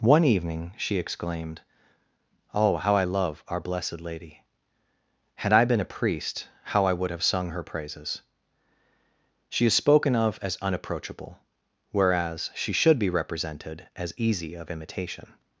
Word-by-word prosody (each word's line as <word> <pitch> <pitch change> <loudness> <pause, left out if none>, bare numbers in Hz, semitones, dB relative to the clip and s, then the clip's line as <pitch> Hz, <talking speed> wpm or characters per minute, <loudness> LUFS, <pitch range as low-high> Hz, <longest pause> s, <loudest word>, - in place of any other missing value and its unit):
One 145 +9 +7
evening 85 - +1
she 100 - -1
exclaimed: 85 -2 -5 0.9
"Oh, 105 -1 +4
how 100 +1 +3
I 100 - +4
love 90 -4 -1
Our 90 - -2
Blessed 90 -1 -4
Lady! 80 -2 -10 0.9
Had 105 - 0
I 110 +2 +9
been 120 -2 +3
a 95 - -1
Priest, - - -3 0.2
how 100 -2 +2
I 95 - +3
would 90 0 -2
have 85 -1 -7
sung 90 -1 +2
her 85 +1 -5
praises! 75 -2 -7 1.2
She 120 - +2
is 115 - +5
spoken 145 -3 +6
of 110 -3 +1
as 95 -2 -3
unapproachable, 95 -2 -5 0.5
whereas 90 -4 +1
she - - -2
should 160 -2 +6
be 100 -6 +1
represented 80 -1 -4
as 85 -1 -6
easy 100 -9 -1
of 85 -1 -9
imitation. 85 +2 -8
90 Hz, 145 wpm, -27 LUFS, 85-105 Hz, 1.2 s, I